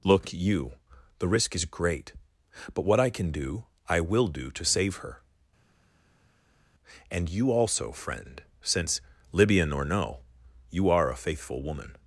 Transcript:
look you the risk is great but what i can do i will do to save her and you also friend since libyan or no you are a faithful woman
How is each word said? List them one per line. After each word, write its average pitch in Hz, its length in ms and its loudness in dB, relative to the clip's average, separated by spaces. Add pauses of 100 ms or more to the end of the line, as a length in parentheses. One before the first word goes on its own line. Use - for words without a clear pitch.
look 95 300 4
you 87 380 -2 (480)
the 90 80 -2
risk - 260 0
is 87 120 -4
great 85 480 -4 (600)
but 78 120 -2
what 107 140 4
i 127 120 2
can 92 180 -2
do 76 360 -6 (220)
i 85 140 2
will 107 260 2
do 69 220 -8
to - 160 -10
save 95 320 0
her - 240 -14 (1900)
and 87 200 -2
you 113 220 0
also 117 420 2
friend - 500 -10 (180)
since - 380 -2 (320)
libyan 92 400 6
or 71 140 -2
no 78 340 -4 (500)
you 92 200 0
are 85 200 4
a 64 80 -6
faithful 71 460 -6
woman 73 320 -10 (120)